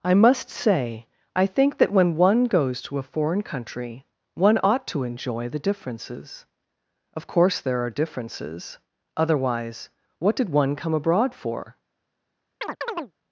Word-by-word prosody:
I 180 +1 +4
must 235 +6 +6
say 120 - 0 0.3
I 185 +1 +4
think 270 +9 +2
that - - +4
when 180 -4 +4
one 195 +9 +5
goes 140 - +1
to 140 - -5
a 135 - -3
foreign 155 +8 -1
country 125 - -8 0.3
one 205 +5 +5
ought 235 +7 +2
to 145 -7 -2
enjoy 120 -1 -5
the 150 - -5
differences. 140 - -6 0.7
Of 160 - -9
course 180 +1 +3
there 125 -2 -1
are 120 - -3
differences, 115 - -6 0.4
otherwise 130 -8 -1 0.3
what 200 +7 +2
did 250 -7 -1
one 145 -2 +2
come 160 +2 -2
abroad 180 - +2
for? - - -7
155 Hz, 140 wpm, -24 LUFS, 125-195 Hz, 0.7 s, must